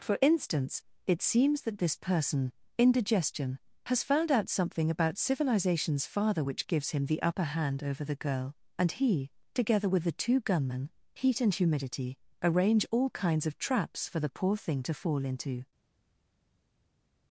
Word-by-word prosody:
For 205 - 0
instance, 265 - +2 0.2
it 180 -3 +1
seems 285 +5 +4
that 225 -3 -5
this 170 -5 +1
person 145 -7 0 0.3
Indigestion 205 - +3 0.3
has 250 -1 +1
found 305 +3 +2
out 230 -7 +3
something 170 -3 0
about 165 +2 0
Civilization's 185 - +1
father 205 -6 0
which 135 -2 -3
gives 155 -4 -1
him 140 -2 -1
the 155 +1 -1
upper 170 +2 0
hand 150 -2 -2
over 140 +1 -4
the 145 0 -3
girl, 135 -1 -4 0.2
and 175 -2 +2
he, 190 - +1 0.2
together 210 -5 +2
with 180 -2 +1
the 170 - +1
two 250 +2 +2
gunmen, 140 - -1 0.3
Heat 260 -2 +1
and 215 -5 +3
Humidity, 135 -7 -1 0.2
arrange 185 +5 +4
all 250 +4 +2
kinds 165 - 0
of 155 -2 -3
traps 250 -9 -1
for 165 - -4
the 150 - -1
poor 190 +8 0
thing 150 -10 -3
to 160 - -2
fall 150 -3 -2
into. 130 -1 -5
170 Hz, 160 wpm, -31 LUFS, 145-215 Hz, 0.3 s, seems